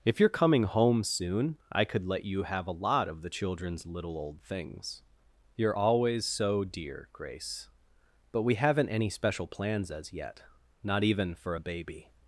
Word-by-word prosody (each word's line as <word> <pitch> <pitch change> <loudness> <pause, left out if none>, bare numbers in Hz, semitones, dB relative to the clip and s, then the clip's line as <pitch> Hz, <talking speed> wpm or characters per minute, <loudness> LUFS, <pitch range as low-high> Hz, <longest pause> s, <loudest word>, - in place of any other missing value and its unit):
If 115 - +2
you're 215 +1 +9
coming 160 - +5
home 110 +2 +5
soon 105 - 0
I 105 - +4
could 95 -3 -3
let 95 +1 -2
you 100 -1 -2
have 95 -2 -4
a - - -3
lot 85 - +2
of 80 0 -10
the 90 - -8
children's 90 -4 -5
little 85 -1 -8
old 75 0 -9
things." 95 -5 -8 0.5
"You're 110 -2 +2
always 115 +2 +3
so 100 -1 +1
dear, 85 -7 -10
Grace. - - -9 0.6
But 115 - 0
we 120 +2 +3
haven't 145 -2 +4
any 110 0 +1
special 95 - -1
plans 100 -2 -3
as 75 0 -10
yet - - -10 0.4
not 100 0 +1
even 105 -4 +2
for 85 0 -5
a 85 - -4
baby. 85 0 -9
100 Hz, 175 wpm, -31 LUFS, 90-110 Hz, 0.6 s, you're